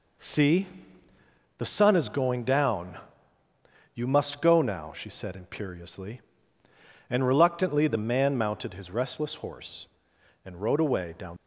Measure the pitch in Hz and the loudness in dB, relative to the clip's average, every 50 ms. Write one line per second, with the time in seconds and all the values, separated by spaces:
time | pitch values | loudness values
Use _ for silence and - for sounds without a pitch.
0 | _ _ _ _ - - - 151 147 143 156 190 196 - - - - - - - | _ _ _ _ -10 -4 2 2 4 4 4 2 0 -4 -12 -20 -20 -20 -20 -20
1 | _ - _ _ _ _ _ _ _ _ _ _ 117 - - - 208 208 196 175 | _ -20 _ _ _ _ _ _ _ _ _ _ -4 -4 2 4 6 6 6 4
2 | 135 107 - 143 131 127 123 123 117 120 131 143 147 127 107 87 87 92 92 - | 2 0 -2 -2 0 0 0 0 0 2 2 4 4 2 0 -2 -4 -10 -12 -16
3 | - - _ _ _ _ _ _ _ _ _ _ _ _ _ _ _ _ _ 120 | -18 -20 _ _ _ _ _ _ _ _ _ _ _ _ _ _ _ _ _ -4
4 | 117 127 135 143 139 - - - - 170 170 170 147 113 95 82 78 76 - - | 0 4 4 2 2 2 -6 2 4 6 6 6 4 2 -2 -4 -8 -12 -12 -12
5 | - 101 - - - 101 87 95 90 _ - - 107 95 90 85 87 - - - | -12 -10 -10 -8 -8 -8 -8 -10 -14 _ -10 -8 -8 -8 -8 -10 -12 -12 -10 -10
6 | 95 101 120 123 _ _ _ _ _ _ _ _ _ _ _ _ - - - - | -10 -10 -10 -12 _ _ _ _ _ _ _ _ _ _ _ _ -20 -20 -20 -20
7 | _ _ 123 131 135 127 131 143 165 175 170 - 190 165 139 147 156 151 113 107 | _ _ 0 2 4 4 6 6 6 6 4 0 -2 0 2 2 2 2 0 -2
8 | 107 113 120 131 139 139 143 120 110 107 104 - - 113 92 98 95 90 90 117 | -2 0 0 2 2 2 2 0 0 -2 -2 -4 -8 -10 -10 -10 -14 -6 -4 -4
9 | 127 - - - 151 147 - - - 92 73 64 - - - - - _ _ _ | -4 -4 -4 -6 -6 -6 -6 -10 -10 -10 -10 -12 -14 -14 -14 -14 -16 _ _ _
10 | _ _ _ _ _ _ _ _ _ 92 87 87 101 113 135 151 160 143 127 98 | _ _ _ _ _ _ _ _ _ -16 -10 -4 -2 0 2 2 2 2 2 0
11 | 90 85 82 - 95 87 87 - _ | -2 -4 -10 -12 -12 -12 -12 -14 _